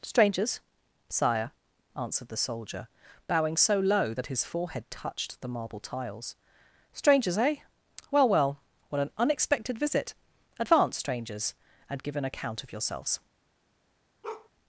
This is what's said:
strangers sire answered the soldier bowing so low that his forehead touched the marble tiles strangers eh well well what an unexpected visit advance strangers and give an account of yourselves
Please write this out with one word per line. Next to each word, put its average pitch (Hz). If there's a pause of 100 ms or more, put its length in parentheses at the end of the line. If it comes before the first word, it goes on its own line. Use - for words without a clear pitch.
strangers 208 (500)
sire 117 (440)
answered 120
the 110
soldier 113 (400)
bowing 160
so 202
low 190
that -
his -
forehead 170
touched -
the 123
marble 113
tiles 117 (560)
strangers 254
eh 277 (520)
well 277
well 143 (300)
what 143
an 143
unexpected 254
visit - (420)
advance 226
strangers 113 (360)
and 139
give 147
an 139
account 120
of -
yourselves - (1500)